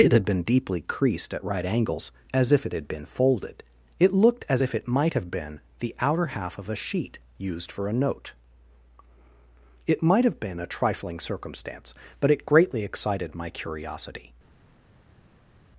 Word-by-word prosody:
It - - +7
had 115 -4 +6
been 95 -2 +1
deeply 95 -4 +1
creased - - 0
at - - -6
right 95 -2 -3
angles 115 +4 0 0.2
as 130 +1 +4
if 140 - +4
it - - -4
had 75 -3 -5
been 75 -1 -7
folded; 130 - 0 0.4
it 185 +2 +6
looked 235 +5 +5
as 135 -2 +3
if 130 -3 +1
it - - -4
might 140 +7 +2
have 90 -1 -3
been 75 -2 -7 0.2
the 120 - -5
outer 150 -1 +1
half 90 0 -7
of 100 +2 -11
a 110 - -2
sheet - - -4 0.2
used 85 -1 -4
for 100 0 -4
a 110 +4 -1
note. 140 +1 -2 1.5
It - - +2
might 190 +9 +6
have 245 - +2
been 90 -5 -6
a 85 - -7
trifling 85 -1 -2
circumstance, - - -4 0.2
but 140 - +3
it 150 - +3
greatly 150 - +5
excited 100 -1 0
my 85 0 -7
curiosity. 75 -7 -8
110 Hz, 170 wpm, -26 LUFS, 90-140 Hz, 1.5 s, It